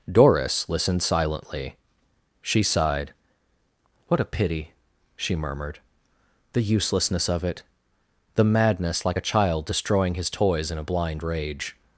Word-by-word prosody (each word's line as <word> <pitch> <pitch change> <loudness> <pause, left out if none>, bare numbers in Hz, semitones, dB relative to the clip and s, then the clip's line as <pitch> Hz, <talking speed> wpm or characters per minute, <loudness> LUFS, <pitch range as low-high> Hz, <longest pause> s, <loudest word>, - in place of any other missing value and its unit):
Doris - - +6
listened 90 -2 0
silently. 75 -4 -2 0.7
She 110 - +2
sighed. 80 -8 +1 0.9
"What - - +2
a - - +1
pity," 80 -1 -3 0.4
she - - -2
murmured. 75 -2 -7 0.7
"The 120 - +2
uselessness 95 -5 +1
of 90 0 -1
it, 90 -2 -4 0.7
the 110 - +6
madness 110 -6 +2
like 90 - 0
a - - 0
child 90 -8 +1
destroying 95 0 +1
his 90 -1 -2
toys 85 -5 0
in 80 - -5
a 75 - -6
blind 85 -1 -3
rage. 75 -3 -5
85 Hz, 130 wpm, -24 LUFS, 80-95 Hz, 0.9 s, Doris